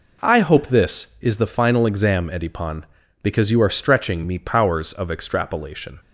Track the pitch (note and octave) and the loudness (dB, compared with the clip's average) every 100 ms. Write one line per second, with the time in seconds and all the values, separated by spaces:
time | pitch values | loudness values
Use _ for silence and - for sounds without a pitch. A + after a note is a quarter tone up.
0 | _ _ - A#3+ D#3+ D#3+ - B2 - - | _ _ 2 2 6 4 4 2 2 -4
1 | - _ B2 G#2+ G#2+ - A#2+ A#2+ A#2 G2+ | -10 _ -4 0 -2 0 2 2 0 2
2 | G#2 F#2+ E2+ F2 E2 - E2 D#2 - _ | 0 0 -2 -6 -8 -6 -8 -8 -12 _
3 | _ _ G#2+ A2+ G2+ A#2 G2+ - - C3 | _ _ -2 0 2 4 2 2 2 2
4 | - E2+ E2+ F2+ - A#2 G#2 E2 D#2+ - | 2 -4 -4 -6 -2 0 0 0 -6 -8
5 | F2 E2 - F#2 E2+ D#2+ D2 D2+ - D2+ | -6 -6 -4 -4 -4 -8 -10 -14 -16 -18
6 | _ | _